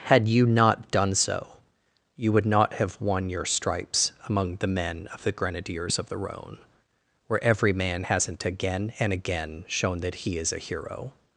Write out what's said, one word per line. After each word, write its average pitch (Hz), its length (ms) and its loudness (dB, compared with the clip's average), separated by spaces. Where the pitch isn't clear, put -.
"Had 117 220 6
you 117 180 6
not 113 460 4
done 98 240 2
so - 320 -2
you 113 140 0
would 104 140 4
not 107 280 4
have 98 280 -2
won 95 280 0
your 85 160 -6
stripes - 680 -2
among 95 300 0
the 101 100 -2
men 87 460 -4
of - 100 -16
the 107 80 0
Grenadiers 87 680 -4
of - 120 -6
the 95 100 -8
Rhone, - 400 -10
where 110 140 -2
every 110 300 4
man 90 320 -2
hasn't 90 440 -2
again 95 540 -2
and 104 140 0
again 82 540 -6
shown 90 320 -2
that 87 160 -4
he 87 220 -4
is 82 160 -4
a 82 40 -8
hero. - 560 -10